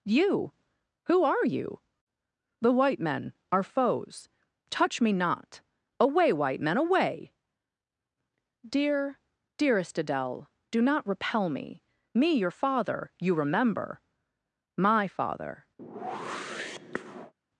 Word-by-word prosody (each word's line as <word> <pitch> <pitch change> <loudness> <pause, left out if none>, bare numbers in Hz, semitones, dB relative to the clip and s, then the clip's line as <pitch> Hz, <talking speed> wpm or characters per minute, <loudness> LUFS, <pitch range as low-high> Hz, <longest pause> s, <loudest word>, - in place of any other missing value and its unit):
"You! 330 - +2 0.5
Who 340 +2 +4
are 300 +12 +3
you? - - -3 0.8
The 235 +1 +5
white 265 +2 +3
men; 150 -4 -3 0.2
our 185 +1 +4
foes! 250 +6 -2 0.4
Touch 345 +2 +1
me 225 -4 +4
not! 180 -3 -2 0.4
Away, 310 +8 +5
white 145 -3 -1
men! 155 +2 0
away!" 335 +7 +1 1.3
"Dear, 280 +1 0 0.4
dearest 225 - +1
Adele! 135 -3 -4 0.2
do 230 - +2
not 280 0 +2
repel 195 0 -1
me 150 +3 -8 0.3
me, 305 +9 +5
your 190 - +2
father! 270 - -2
You 180 +1 +1
remember" 175 - 0 0.8
"My 205 +1 +4
father! - - -6
235 Hz, 100 wpm, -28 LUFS, 180-280 Hz, 1.3 s, The